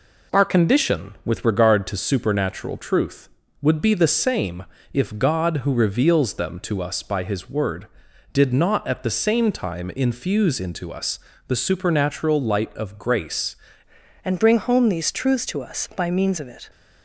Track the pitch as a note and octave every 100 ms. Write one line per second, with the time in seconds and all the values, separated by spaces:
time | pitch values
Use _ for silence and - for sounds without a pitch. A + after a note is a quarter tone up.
0 | _ _ _ G3 G3 F3+ E3+ C#4+ - E2+
1 | F2+ - - A2+ A#2+ G#2 A2+ G#2 G2 G2+
2 | - C3 A2 G2+ F#2+ - G2+ F#2+ - F#3
3 | F2+ - - _ _ _ C#3+ D#3 G#3+ F#3+
4 | E3 - - B3 G2 F2 - - - -
5 | B2 G#2+ C3 D#3+ E3+ D#3 B2 B2 A2 G2+
6 | D#3 E3 A#2 - E2 F2 - G2 F2 -
7 | - G2 F#2 F#2+ - C#3 B2+ E2+ G2 -
8 | - - - C3+ C#3 B2+ F3 G#3 C3+ C3
9 | A#2 - - A#3 A3+ - F#2 E2+ F2+ -
10 | B2 A#2+ F3+ G#3 G3+ B2+ F#2 E2 E2+ C#2+
11 | - - - _ - B2+ - F3+ F3+ D#3
12 | C#3+ - D#3 D3+ B2 G#2 A2 - G#2 G2+
13 | A#2 A#2 D#2 - - - - - _ -
14 | - - F#3 F3+ A3 A3+ - B3 A#3+ E3
15 | - - C4 C4 - D3 B2 - - -
16 | F3 F3+ F#3+ F3 C3 A#2 - _ _ _